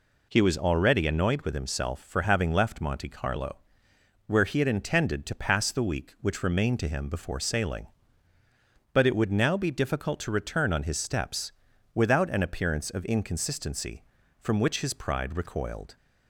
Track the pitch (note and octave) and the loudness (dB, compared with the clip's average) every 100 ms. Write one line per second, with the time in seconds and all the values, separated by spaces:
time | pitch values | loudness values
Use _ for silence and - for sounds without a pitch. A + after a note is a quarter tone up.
0 | _ _ _ - G2+ D2+ F2 E2+ G#2 C#3+ | _ _ _ 4 4 4 2 4 4 4
1 | D#2 D#2 G2 C#3+ D#2+ C#2+ C2 - B1+ C2 | 2 2 2 0 -4 -4 -6 -4 -4 -6
2 | - F#2 F#2+ G2 E2+ E2 A2 - D#2 C#2 | -4 -2 2 4 4 2 2 -2 -6 -4
3 | C#2 - C2 B1+ C2+ - _ _ _ _ | -8 -8 -6 -4 -8 -10 _ _ _ _
4 | _ _ - G#2+ G2 C#3+ C3+ G#2 - E3 | _ _ 2 4 4 2 2 0 0 0
5 | D3 C#2+ - - - G2+ - - A2 C#2+ | 2 -2 -6 -6 0 0 0 -2 -2 -2
6 | - _ G2+ - F#2 F2 A2+ B2 D2+ C#2+ | -6 _ -4 -2 0 2 0 0 -2 -4
7 | C#2+ E2+ - C2+ - A#2 F#2 A#1 - _ | -4 -8 -6 -6 -2 -2 -2 -6 -10 _
8 | _ _ _ _ _ _ _ _ _ - | _ _ _ _ _ _ _ _ _ 4
9 | B2+ G#2 G#2+ G2+ B2 G3 F3+ C3+ C3 D3+ | 4 4 2 4 4 2 -2 0 -2 -2
10 | - C#3+ - G#2 - E3 C3+ D#2+ D2+ D2+ | -4 -6 -2 -2 -2 -2 0 0 0 -4
11 | - B2 C#2 - - _ _ _ _ A2+ | -2 -4 -2 -6 -8 _ _ _ _ 0
12 | A2+ C#3 F3+ G2+ F2 - F2+ D2+ - F#2+ | 4 4 2 0 -2 0 0 0 -4 -8
13 | F2 A2+ G2+ E2 - - - C#2 - A1+ | -2 -2 -2 -4 -4 -6 -6 -6 -8 -12
14 | _ _ _ _ - G#2+ A#2 - C#3+ - | _ _ _ _ -2 2 2 0 -6 -6
15 | - C2+ C2 D#2+ - - A#1+ G#1+ G1+ - | -4 -2 -2 -6 -6 -6 -6 -8 -14 -20
16 | _ _ | _ _